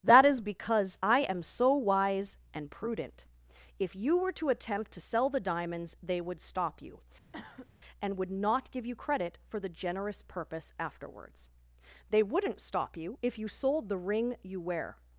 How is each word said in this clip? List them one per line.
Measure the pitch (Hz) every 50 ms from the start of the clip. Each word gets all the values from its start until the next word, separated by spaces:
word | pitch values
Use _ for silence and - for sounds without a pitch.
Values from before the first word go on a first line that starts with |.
| -
"That | 220 233 254 269
is | 285 277 247
because | 202 208 196 - - - 226 214 196 190 - - -
I | 202 233 277 285
am | - 190 180 165
so | - - - 240 262 285
wise | 294 240 196 196 196 196 196 196 196 202 202 - - - _ -
and | 151 151 143
prudent. | - - - 233 233 180 139 - - - - - - - - - - - - - - -
If | 196 175 -
you | 190 208 269 339
were | 359 370 370 -
to | - 320 294
attempt | 240 - - - 202 202 220 - -
to | 175
sell | - - - 226 254 277
the | 247 262
diamonds | 180 190 170 170 175 170 170 170 170 165 - -
they | - 170 180 175
would | 170 175 180 160
stop | - - - 185 180 156 - -
you, | 135 127 143 - _ - - - - - - 294 220 - - - 262 - _ _ - - - -
and | 208 196 196
would | 190 185 175
not | 190 190 202 208 226 262 - -
give | - 254 220
you | 240 240
credit | - - - 294 240 180 170 - - - -
for | - 208
the | 190 185
generous | 170 - - 175 175 190 202 208 202 -
purpose | - - - 185 160 - 156 160 - - - -
afterwards." | 165 151 - - - - - - - - - - - - _ - - _ _ - - - - - - -
"They | - 214
wouldn't | 214 196 247 359 415 269 - -
stop | - - - 180 135 - -
you | 165 160 180 254 -
if | - 247 240
you | 214 214
sold | 214 - - - 262 294 320 240
the | 185 196
ring | 180 175 190 208 220 233 247 247 - -
you | 185 190 185
wear." | 165 175 175 165 120 87 - - - _ -